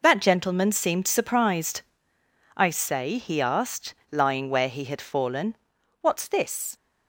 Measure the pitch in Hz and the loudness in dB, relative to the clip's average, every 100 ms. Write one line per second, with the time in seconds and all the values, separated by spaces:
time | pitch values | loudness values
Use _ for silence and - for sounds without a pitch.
0 | 320 240 196 180 190 180 202 - 180 175 | 6 6 4 4 2 0 2 2 0 0
1 | 190 - 233 240 220 170 160 - _ _ | 2 0 2 2 2 0 -4 -8 _ _
2 | _ _ _ _ _ - 185 - - 139 | _ _ _ _ _ 0 0 0 -4 -4
3 | 131 233 - 156 123 160 247 - - - | -4 -6 -4 -2 0 0 -2 -8 -12 -16
4 | _ 147 139 135 135 131 131 123 127 143 | _ 2 2 2 0 0 0 -4 -8 -8
5 | - 143 127 131 208 - _ _ _ _ | -4 -2 -2 -2 -4 -6 _ _ _ _
6 | 320 - - 392 - - - - _ _ | 0 0 -2 -2 -2 -6 -8 -10 _ _